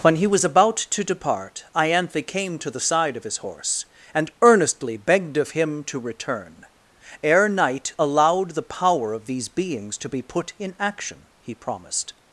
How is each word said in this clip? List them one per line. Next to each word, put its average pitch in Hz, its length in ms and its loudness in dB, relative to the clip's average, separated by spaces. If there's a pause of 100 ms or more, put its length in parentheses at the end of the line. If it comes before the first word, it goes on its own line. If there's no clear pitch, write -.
When 160 140 6
he 170 100 0
was 196 180 4
about 185 340 4
to - 260 -4
depart, 120 600 -4 (100)
Ianthe 160 500 0
came 185 320 -6
to 147 140 -8
the 123 80 -10
side 160 360 0
of 113 80 -10
his 107 140 -6
horse, - 480 -6 (300)
and 156 160 0 (100)
earnestly 165 560 4
begged 165 400 2
of 147 140 0
him 151 320 -2
to 143 160 -8
return, 113 680 -8 (560)
ere 170 260 4
night 156 520 0
allowed 160 520 2
the 156 120 -4
power 160 480 0
of 110 140 -8
these 127 240 -6
beings 127 480 -6
to - 120 -10
be 131 120 -4
put 170 360 -6
in 190 220 -10
action; 202 480 -8 (140)
he 120 120 -12
promised. - 600 -8 (200)